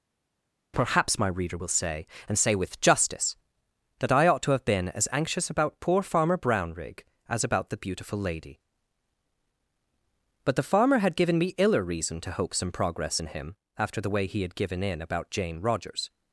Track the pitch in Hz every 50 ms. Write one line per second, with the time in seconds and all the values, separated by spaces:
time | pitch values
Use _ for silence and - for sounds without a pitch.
0 | _ _ _ _ _ _ _ _ _ _ _ _ _ _ - - 127 - - 175
1 | - - - - 107 95 87 92 90 85 - 85 90 85 - - 95 82 78 78
2 | 82 _ - - - - 107 - - 120 107 95 90 - - - - 170 156 -
3 | - - - - - - - _ _ _ _ _ _ _ _ _ _ _ _ _
4 | - 120 127 135 156 180 156 131 - - 139 127 _ - 104 95 90 90 - 104
5 | - - 123 143 160 - - 180 165 - 156 - 151 151 _ _ - - 185 196
6 | 185 - - 165 156 165 180 170 - 127 113 101 87 82 82 85 76 58 - -
7 | _ _ _ _ _ - 117 113 - - - 95 - _ - 101 - 98 92 -
8 | - - - 104 98 90 82 80 - 71 65 _ _ _ _ _ _ _ _ _
9 | _ _ _ _ _ _ _ _ _ _ _ _ _ _ _ _ _ _ _ _
10 | _ _ _ _ _ _ _ _ _ - 127 - 139 - - 196 233 269 277 240
11 | 196 190 160 - 175 165 175 165 170 185 - - 190 214 202 123 92 85 85 82
12 | 80 - 82 82 - 92 87 - 92 80 - - 92 90 - - 104 87 85 -
13 | 80 78 - - 82 80 - 76 - 76 98 _ _ _ _ - 110 - - 113
14 | 101 101 101 101 98 92 - 107 92 87 - - 104 87 92 90 98 101 87 78
15 | 82 - 92 85 - _ - 107 92 82 82 82 92 117 113 98 - - - -
16 | - - _ _ _ _